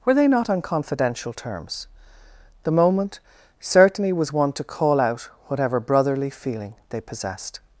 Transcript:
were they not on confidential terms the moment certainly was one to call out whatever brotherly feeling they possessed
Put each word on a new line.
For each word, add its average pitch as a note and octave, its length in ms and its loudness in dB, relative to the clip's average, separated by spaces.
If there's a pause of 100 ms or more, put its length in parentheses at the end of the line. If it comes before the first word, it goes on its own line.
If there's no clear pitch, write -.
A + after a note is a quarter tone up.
were B3+ 100 2
they C#4+ 140 4
not B3 220 2
on F#3 120 0
confidential C3 680 -4
terms - 560 -12 (760)
the D#3+ 80 -2
moment F#3 480 0 (400)
certainly F#3+ 520 4
was D#3+ 220 -2
one D3 200 2
to - 100 -8
call D3 360 0
out A#2+ 300 -2 (180)
whatever C3 320 -2
brotherly C3+ 500 0
feeling A2 460 -8 (140)
they A#2 100 -8
possessed - 640 -12 (180)